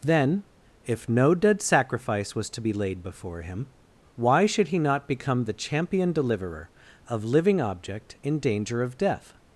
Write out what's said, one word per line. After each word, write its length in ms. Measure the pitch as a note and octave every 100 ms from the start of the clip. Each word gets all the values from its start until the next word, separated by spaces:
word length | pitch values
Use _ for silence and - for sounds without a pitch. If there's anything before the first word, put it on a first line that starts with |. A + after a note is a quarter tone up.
Then 420 | C#3 D#3+ C3+ G3 - _ _ _
if 240 | - A2+ -
no 280 | A#2 C#3
dead 260 | F3 G#3+ G#3
sacrifice 720 | - D3+ B2+ A#2+ - G#2 G2+
was 140 | A2+ G#2+
to 100 | -
be 120 | A2
laid 300 | G2+ G2 F#2
before 380 | F2+ - F#2+ E2+
him, 280 | E2 F#2 C3+ _ _ _ _
why 300 | - A#2+ D3
should 240 | G#3 - E3
he 100 | F3
not 280 | D3 C#3 -
become 380 | C3 - B2
the 80 | A2+
champion 600 | G#2 - D3+ F3 F#3+ F3+
deliverer 580 | D#3+ B2+ G#2 F#2 D#2 D#2+ _ - - -
of 180 | A2+
living 360 | A2 C#3+ F3+ G3
object 560 | A2+ F2+ - G#2 - -
in 160 | C#3 D3+
danger 440 | C3+ G#2 G#2+ A#2+
of 140 | B2 B2+
death? 420 | G3 C#3 - - _